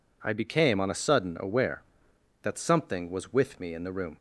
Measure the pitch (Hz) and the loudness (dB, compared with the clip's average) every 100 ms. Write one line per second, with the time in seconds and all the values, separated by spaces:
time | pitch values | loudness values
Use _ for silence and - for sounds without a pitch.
0 | _ _ 113 107 110 156 156 98 98 101 | _ _ -4 -2 0 4 4 4 0 0
1 | - 139 92 82 95 117 104 - _ _ | 2 2 2 -6 -2 0 0 -2 _ _
2 | _ _ _ _ 107 - - 165 - 92 | _ _ _ _ -6 -4 2 2 2 -6
3 | 87 90 - 123 135 - 87 82 90 95 | -4 -6 0 0 0 -4 -8 -6 -6 -4
4 | 87 - | -6 -8